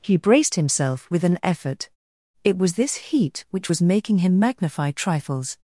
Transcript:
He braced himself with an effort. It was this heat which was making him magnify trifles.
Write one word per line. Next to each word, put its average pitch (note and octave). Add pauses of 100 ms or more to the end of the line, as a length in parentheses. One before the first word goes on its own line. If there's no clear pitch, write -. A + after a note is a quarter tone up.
He F#3+
braced B3+
himself C#3
with E3+
an F3
effort. D3+ (560)
It G3
was F#3
this B3+
heat -
which F#3
was E3+
making G3
him F3+
magnify E3+
trifles. C#3 (220)